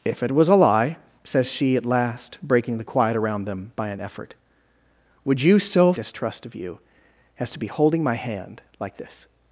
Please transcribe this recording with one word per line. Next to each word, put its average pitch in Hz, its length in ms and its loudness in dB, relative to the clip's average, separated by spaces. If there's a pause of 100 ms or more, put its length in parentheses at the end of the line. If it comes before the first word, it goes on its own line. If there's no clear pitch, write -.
"If - 200 -2
it 120 80 -2
was 151 160 4
a 190 80 6
lie," 131 420 4 (260)
says 131 280 0
she 131 240 0
at 120 100 0
last, 123 560 -2
breaking 123 360 0
the 113 60 -8
quiet 113 320 0
around 107 300 -2
them 98 300 -8
by 107 140 -6
an 98 120 -8
effort, - 340 -12 (880)
"would 135 180 0
you 190 180 6
so 180 340 2
distrust - 520 -8
of 117 100 -16
you 90 240 -10 (640)
as 120 120 -6
to - 60 -14
be 107 100 -6
holding 156 360 0
my 123 120 0
hand 104 460 -10 (160)
like 98 200 -10
this?" - 280 -18 (260)